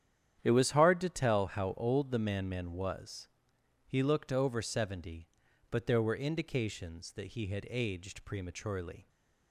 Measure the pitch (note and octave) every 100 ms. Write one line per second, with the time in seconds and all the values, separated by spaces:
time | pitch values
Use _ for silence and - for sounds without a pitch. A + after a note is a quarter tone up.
0 | _ _ _ _ A#2+ A#2+ C3 C#3+ E3 F#3
1 | F3+ - B2 G#2 F#2+ - F#2+ - A#2 C3+
2 | C#3 B2 G#2+ G2 F#2+ F#2 F2 F2 F#2+ F2
3 | - - - _ _ _ _ _ _ C3
4 | C#3 D3+ - C3 C3+ A#2 - B2 G#2 F#2+
5 | E2+ E2 - _ _ _ _ - - A#2
6 | A2 A2 C#3+ D#3+ D#3+ C3+ G#2+ - F2 E2
7 | - - G2 - G2 G2+ - B2 A2+ F#2
8 | F#2+ - - G2+ F2+ - A2 F#2+ E2+ -
9 | - _ _ _ _